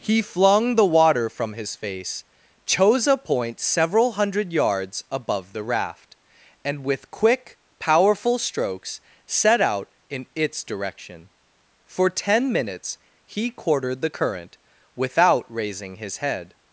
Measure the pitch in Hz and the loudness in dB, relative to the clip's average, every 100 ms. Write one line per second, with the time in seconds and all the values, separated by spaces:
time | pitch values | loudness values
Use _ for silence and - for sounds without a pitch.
0 | - 220 214 175 190 202 240 226 196 160 | 2 0 0 2 4 4 2 2 4 6
1 | 160 135 113 - 113 107 107 - 104 95 | 6 4 -2 -4 -6 -4 -10 -8 -8 -6
2 | 92 - _ _ _ _ - - 196 247 | -8 -12 _ _ _ _ -4 2 4 4
3 | 226 269 - 131 117 117 - - 165 208 | 2 0 0 -2 -2 -6 -4 -2 2 2
4 | 240 202 202 190 190 165 117 98 95 - | 2 0 -2 -2 -2 0 2 0 -4 -10
5 | - 135 120 104 92 107 107 117 92 - | -8 -8 -2 -4 -4 -10 -4 -2 -2 -8
6 | _ - _ _ _ _ 143 147 135 135 | _ -20 _ _ _ _ -8 -6 -4 -4
7 | - - 220 254 - - _ _ - 160 | -6 0 2 2 -4 -20 _ _ 2 4
8 | 196 208 240 240 - - 107 95 - - | 4 2 0 -2 -4 -4 -4 -6 -12 -16
9 | _ _ - - 208 233 147 101 - _ | _ _ -8 0 2 4 2 0 -8 _
10 | _ 131 127 160 151 - - 101 98 - | _ -12 -10 -4 -4 -4 -10 -6 -6 -10
11 | - 85 85 _ _ _ _ _ _ - | -18 -18 -20 _ _ _ _ _ _ 0
12 | 185 - - 220 269 190 110 92 - - | 0 0 0 0 2 -2 -4 -8 -12 -14
13 | _ _ _ 208 233 - - 143 127 131 | _ _ _ -6 -6 -6 -2 0 -2 -4
14 | 156 - 139 95 87 - _ _ _ - | -6 -2 -4 -4 -12 -20 _ _ _ -6
15 | 131 - 180 139 - 113 107 95 98 95 | -2 4 4 4 0 -4 -4 -6 -10 -10
16 | 107 - 143 104 87 _ _ | -10 -6 -4 -4 -8 _ _